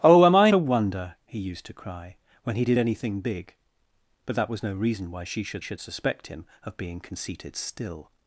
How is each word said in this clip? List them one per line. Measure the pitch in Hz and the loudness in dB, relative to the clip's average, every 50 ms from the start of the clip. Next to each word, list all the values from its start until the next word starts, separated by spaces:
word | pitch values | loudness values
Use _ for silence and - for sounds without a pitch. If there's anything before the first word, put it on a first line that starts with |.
| - | 10
"Oh, | 165 170 175 175 | 10 10 10 10
am | 175 180 | 8 8
I | 196 208 214 | 8 8 8
a | 202 | 6
wonder!" | 185 165 131 123 113 107 98 95 95 90 87 85 _ _ | 4 4 2 2 2 2 0 -2 -4 -8 -10 -14 _ _
he | _ - 110 | _ -10 -8
used | 95 92 87 - _ | -8 -8 -8 -10 _
to | - 90 | -16 -18
cry, | - - 101 90 87 85 90 104 _ _ _ _ _ _ | -14 -12 -12 -12 -12 -14 -16 -18 _ _ _ _ _ _
when | 127 107 | -6 -2
he | 113 120 | -2 0
did | 117 123 | 0 2
anything | 120 120 117 110 - - 113 101 101 | 2 2 0 -2 -2 -4 -6 -6 -4
big; | 92 120 104 87 85 - _ _ _ _ _ _ _ _ _ _ _ _ _ _ _ | -4 -4 -6 -6 -8 -14 _ _ _ _ _ _ _ _ _ _ _ _ _ _ _
but | - 117 | -6 -4
that | 120 107 113 | -4 -2 -4
was | 117 104 - | -4 -6 -6
no | 104 98 | -6 -4
reason | 95 107 117 113 98 95 87 | -2 -2 -2 -2 -2 -6 -10
why | 87 90 87 | -10 -10 -10
she | - - 110 101 | -8 -8 -8 -8
should | - - 92 | -8 -10 -12
should | - - 104 - | -10 -10 -12 -12
suspect | - - - - - 135 - _ - - | -12 -14 -14 -6 -6 -6 -6 _ -12 -14
him | 82 78 85 _ _ _ - | -14 -14 -14 _ _ _ -16
of | 110 - | -16 -12
being | - 95 87 85 85 | -10 -10 -10 -10 -12
conceited | - - - - - - 87 - - 71 - | -12 -12 -14 -12 -10 -12 -12 -12 -12 -14 -12
still. | - - - - - 120 95 82 78 73 _ _ _ _ | -12 -12 -12 -10 -10 -10 -10 -10 -14 -16 _ _ _ _